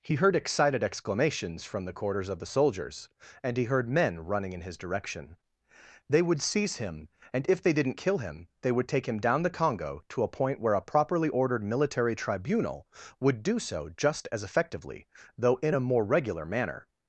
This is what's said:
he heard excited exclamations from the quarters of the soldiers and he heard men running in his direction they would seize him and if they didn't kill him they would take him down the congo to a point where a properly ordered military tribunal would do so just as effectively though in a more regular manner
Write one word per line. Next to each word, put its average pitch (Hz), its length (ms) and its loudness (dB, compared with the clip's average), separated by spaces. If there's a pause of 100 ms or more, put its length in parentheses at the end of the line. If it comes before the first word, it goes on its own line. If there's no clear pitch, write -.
he 156 120 0
heard 180 200 4
excited 143 480 2
exclamations 104 800 -2
from 95 220 -6
the 90 80 -8
quarters 98 340 -4
of 95 120 -6
the 92 80 -10
soldiers 110 600 0 (360)
and 123 120 -2
he 123 100 2
heard 123 220 0
men 123 320 2
running 95 320 -2
in 87 100 -8
his 87 140 -10
direction 87 640 -8 (720)
they 156 140 4
would 165 180 0
seize - 360 -2
him 82 300 -8 (240)
and 131 160 -2
if 185 140 4
they 185 100 4
didn't 139 300 2
kill 196 160 2
him 85 300 -8 (140)
they 127 100 2
would 123 160 2
take 139 200 0
him 113 120 -2
down 120 240 4
the 175 80 2
congo 90 580 -2
to - 140 0
a - 140 -4
point 135 220 0
where 110 140 2
a 95 80 4
properly 156 480 2
ordered 127 320 2
military 120 540 2
tribunal 104 720 -2 (320)
would 127 240 2
do 220 160 0
so 80 300 -6
just 143 420 0
as 110 100 -4
effectively 95 640 -2 (320)
though 123 200 4
in 151 180 0
a 131 120 2
more 120 200 2
regular 101 400 0
manner 92 420 -4 (200)